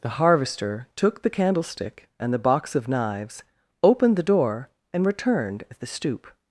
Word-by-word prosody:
The 120 - -6
Harvester 130 -9 +2
took 205 +2 +1
the 230 - +1
candlestick 185 - -3
and 120 +2 -2
the 125 - 0
box 130 +5 +1
of 140 -5 -2
knives, 110 -5 -4 0.4
opened 245 -1 +6
the 175 - -1
door, 135 - +1 0.2
and 180 +2 0
returned 200 - -1
at - - -21
the - - -10
stoop. - - -6
140 Hz, 165 wpm, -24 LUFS, -, 0.4 s, opened